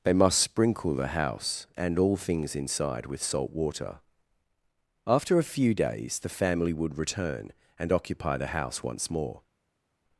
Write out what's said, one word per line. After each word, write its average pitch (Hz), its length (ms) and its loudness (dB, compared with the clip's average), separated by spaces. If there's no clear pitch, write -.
They 90 100 4
must 92 260 8
sprinkle 107 580 2
the 67 120 -2
house 69 680 -4
and 87 240 0
all 98 160 6
things 80 400 -4
inside 69 500 -4
with 67 160 -8
salt - 300 -4
water. 73 480 -6
After 143 320 4
a 160 60 4
few 123 300 2
days 58 460 -2
the 90 100 -6
family 87 420 2
would 78 260 -2
return 76 540 -4
and 85 140 -2
occupy 80 460 0
the 67 100 -2
house 71 340 -4
once 58 280 -6
more. 76 320 -4